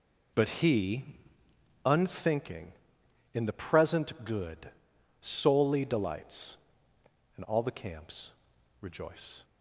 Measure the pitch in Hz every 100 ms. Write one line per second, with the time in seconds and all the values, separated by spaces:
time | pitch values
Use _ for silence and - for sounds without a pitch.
0 | _ _ _ - 107 - - 117 95 120
1 | - - - _ _ _ _ _ 127 156
2 | 185 - 170 147 - 82 87 - _ _
3 | _ _ _ 120 110 - - 156 160 170
4 | 151 - 110 107 85 80 - _ _ _
5 | _ _ - - 151 139 143 143 135 117
6 | 92 76 - - - - _ _ _ _
7 | _ _ _ - - 110 120 - 104 80
8 | 82 - - _ _ _ _ _ 95 -
9 | 80 - - - _ _